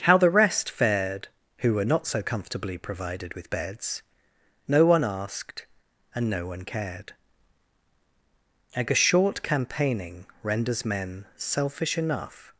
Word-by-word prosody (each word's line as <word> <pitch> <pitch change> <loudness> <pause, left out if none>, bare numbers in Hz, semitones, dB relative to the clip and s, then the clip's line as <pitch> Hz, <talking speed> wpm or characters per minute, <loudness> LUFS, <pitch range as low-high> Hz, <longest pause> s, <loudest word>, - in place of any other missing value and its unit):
How 180 +2 +10
the 180 -2 +6
rest 210 -1 +5
fared 100 -4 +1 0.3
who 120 -3 +2
were 100 -1 0
not 160 +6 +1
so 110 - -1
comfortably 100 -4 -5
provided 90 -1 -7
with - - -14
beds, - - -4 0.7
no 145 +3 +7
one 165 -2 +6
asked 100 -2 -6 0.5
and 120 -1 -1
no 90 -5 -3
one 90 0 -9
cared; 100 -6 -7 1.6
a - - 0
short 190 +3 +5
campaigning 125 - -2 0.2
renders 115 +3 -1
men 95 -3 -4
selfish 145 +3 -1
enough. 160 -3 -4
110 Hz, 125 wpm, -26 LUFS, 95-150 Hz, 1.6 s, How